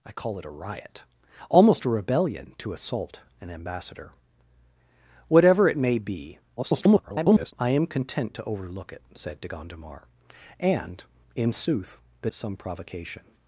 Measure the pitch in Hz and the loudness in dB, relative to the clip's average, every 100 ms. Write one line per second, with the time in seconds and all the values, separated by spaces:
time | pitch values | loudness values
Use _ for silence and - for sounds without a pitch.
0 | 107 - 120 98 76 73 95 107 - - | -16 -10 -8 -8 -10 -12 -12 -12 -14 -20
1 | - _ _ - - 170 220 - 131 113 | -20 _ _ -20 4 8 8 6 0 -2
2 | 90 135 170 98 - - 110 85 - 117 | 0 0 0 -4 -14 -12 -10 -6 -6 -6
3 | 80 - _ _ 90 82 87 90 - - | -8 -12 _ _ -14 -10 -8 -8 -8 -12
4 | - _ _ _ _ _ _ _ _ _ | -18 _ _ _ _ _ _ _ _ _
5 | _ - _ 160 180 185 190 156 127 120 | _ -20 _ 8 8 6 4 4 0 0
6 | 104 92 73 - _ - 131 - 208 214 | -2 -8 -10 -18 _ -8 -2 2 6 4
7 | - 123 165 214 - - 123 139 165 139 | 2 0 4 4 2 -2 0 2 0 -2
8 | 127 - 120 - - 104 92 95 90 - | -4 -4 -4 -6 -8 -6 -6 -10 -12 -18
9 | - - - 78 90 82 82 85 80 71 | -18 -10 -10 -10 -12 -12 -12 -14 -14 -16
10 | - _ _ - - - 180 143 87 90 | -20 _ _ -20 -20 -4 -2 -2 -4 -14
11 | - _ _ - 117 - - 127 92 - | -20 _ _ -2 -2 0 0 -2 -4 -18
12 | _ _ 113 - 107 98 95 87 87 90 | _ _ -6 -4 -6 -8 -8 -10 -10 -12
13 | 85 - _ _ | -12 -14 _ _